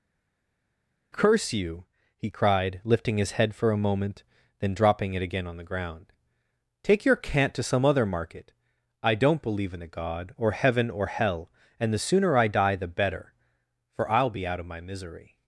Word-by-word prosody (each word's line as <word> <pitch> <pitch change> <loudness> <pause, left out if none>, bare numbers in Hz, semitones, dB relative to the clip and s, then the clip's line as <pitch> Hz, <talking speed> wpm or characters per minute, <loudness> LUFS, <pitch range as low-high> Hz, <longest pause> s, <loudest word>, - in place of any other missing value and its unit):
"Curse 210 - +3
you!" 90 -3 -5 0.3
he 110 - -7
cried, 95 -3 +1
lifting 115 -1 +1
his 100 -2 -1
head 110 -2 +1
for 115 +3 +1
a 105 - +1
moment, 100 -2 -2 0.3
then 100 -1 -3
dropping 105 -1 +3
it 95 - -3
again 95 0 -4
on 85 0 -11
the 85 0 -16
ground; 90 -3 -8 0.7
"take 205 +3 +3
your 250 -2 +7
cant 140 -8 0
to 130 - -4
some 130 +2 +1
other 140 -4 +5
market, 85 -5 -7 0.5
I 115 -1 +4
don't 140 +7 +3
believe 100 -5 -4
in 85 - -13
a 80 - -17
God, 85 +2 -8
or 110 -3 +1
heaven 120 +2 +2
or 100 -3 -3
hell: 90 -4 -3 0.3
and 115 -2 0
the 105 - 0
sooner 185 -5 +3
I 115 -2 +6
die 100 -2 +2
the 95 -1 -7
better; 95 +3 -3 0.6
for - - -4
I'll - - +3
be 95 -1 -6
out 90 0 -4
of 85 - -10
my 85 -1 -12
misery." 95 -2 -14
100 Hz, 185 wpm, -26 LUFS, 90-115 Hz, 0.7 s, your